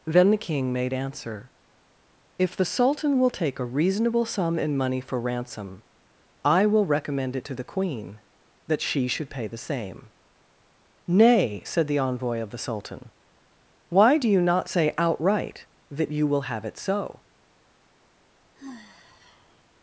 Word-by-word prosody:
Then 180 +5 +6
the 215 - +4
King 140 -10 -3
made 125 +1 -2
answer: 130 -5 -7 0.9
"If 185 -1 0
the 185 - +2
Sultan 275 - +2
will 255 0 +5
take 155 - -4
a 125 -1 -4
reasonable 215 - +1
sum 170 -7 -1
in 150 -2 -1
money 130 -1 -1
for 130 -1 -5
ransom, 120 -6 -6 0.6
I 175 +7 +5
will 210 -1 +3
recommend 140 -3 -2
it 130 - -5
to 135 - -7
the 125 - -8
Queen 115 - -5 0.5
that 155 - 0
she 130 -3 0
should 140 +2 -3
pay 115 -6 -6
the 115 - -10
same." 115 - -7 0.9
"Nay," 185 - +5
said 165 -3 0
the 145 0 0
envoy 125 -3 -2
of 105 - -9
the 120 - -10
Sultan, 110 -5 -7 0.8
"why 215 - +6
do 240 -6 0
you 195 -2 +5
not 175 +1 +2
say 160 -4 +1
outright 170 +4 0 0.2
that 150 +2 -3
you 150 0 +1
will 145 -1 0
have 110 -4 -6
it - - -10
so?" 200 +1 -4
145 Hz, 150 wpm, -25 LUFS, 125-185 Hz, 0.9 s, Then